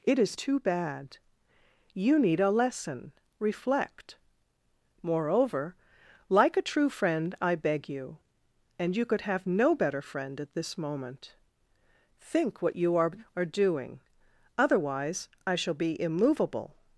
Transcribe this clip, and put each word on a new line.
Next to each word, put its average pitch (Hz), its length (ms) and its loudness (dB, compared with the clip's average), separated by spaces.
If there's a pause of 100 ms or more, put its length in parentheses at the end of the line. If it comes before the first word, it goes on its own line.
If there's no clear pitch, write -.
It 262 140 4
is 208 180 2
too 277 280 -2
bad! 147 560 -4 (760)
You 247 260 4
need 175 200 4
a 196 120 4
lesson. 214 600 -2 (300)
Reflect! - 760 -4 (880)
Moreover, 165 720 0 (540)
like 226 280 4
a 381 60 2
true 294 260 0
friend 165 520 0
I 175 160 2
beg 151 320 -2
you 139 300 -10 (600)
and 180 140 0
you 233 100 0
could 220 180 0
have 190 220 -2
no 226 300 2
better 143 260 -2
friend 139 380 -10
at 147 160 -10
this - 240 -6
moment 139 560 -8 (840)
think - 420 -2
what 165 140 0
you 175 180 2
are 165 180 2 (220)
are 180 100 -2
doing, 151 540 -2 (580)
otherwise 165 720 0 (160)
I 180 120 0
shall 170 180 -2
be 160 260 -2
immovable! 175 800 0 (200)